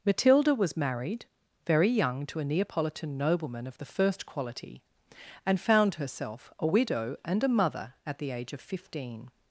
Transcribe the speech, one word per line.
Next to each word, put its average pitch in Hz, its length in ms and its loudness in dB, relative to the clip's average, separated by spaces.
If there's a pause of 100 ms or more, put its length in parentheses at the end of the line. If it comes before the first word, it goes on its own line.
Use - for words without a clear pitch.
'Matilda 269 500 6
was 202 220 0
married 139 480 -4 (400)
very 170 240 4
young 143 360 0
to - 140 -8
a 147 60 -2
Neapolitan 151 720 -2
nobleman 139 500 -2
of 131 100 -12
the 139 80 -10
first 196 400 0
quality, - 560 -10 (640)
and 190 140 2
found 214 360 4
herself 127 640 -8
a 165 80 0
widow 156 580 0
and 196 180 0
a 269 40 0
mother 170 480 0 (100)
at 147 120 -6
the 143 140 -6
age 123 220 -8
of 135 80 -12
fifteen. 123 680 -10 (220)